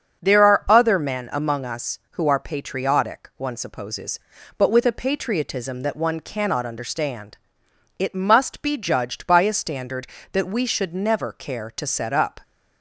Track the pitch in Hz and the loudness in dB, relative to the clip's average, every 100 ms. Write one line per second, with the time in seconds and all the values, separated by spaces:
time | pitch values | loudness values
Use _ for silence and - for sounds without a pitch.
0 | _ _ 180 208 208 202 - 220 226 190 | _ _ 4 6 8 6 6 6 6 2
1 | 143 127 123 143 151 143 127 120 - - | 0 -4 -4 -4 -2 -2 -4 -8 -8 -10
2 | _ - 151 139 - 143 - 135 131 143 | _ -2 2 2 0 -6 -6 -2 2 2
3 | 110 - - _ 131 - 107 - 104 107 | 0 -6 -18 _ -8 -6 -10 -10 -10 -8
4 | - - _ - - _ 202 226 240 - | -10 -12 _ -20 -20 _ 4 4 2 -2
5 | 262 294 - 185 143 131 123 127 139 143 | -4 -4 -2 -2 -2 -6 -6 -4 -6 -2
6 | 160 160 - 214 208 135 120 117 120 - | -4 -4 -8 -4 -2 -2 -4 -8 -8 -4
7 | 151 117 104 - _ _ _ _ _ _ | -4 -6 -14 -20 _ _ _ _ _ _
8 | 185 185 196 226 - - 294 294 175 139 | -6 -2 4 4 4 -6 -6 -4 0 -2
9 | 127 - - 175 202 208 - 139 127 131 | -2 -8 4 4 4 -2 -6 -8 -6 -8
10 | 131 - - 190 185 220 254 - 190 180 | -10 -20 -4 -4 -2 -2 -2 -2 -4 -2
11 | 208 220 123 - - 123 110 - 139 - | -2 -2 -4 -10 -8 -8 -8 -8 -6 -4
12 | 117 139 131 - _ _ _ _ | -2 0 0 -4 _ _ _ _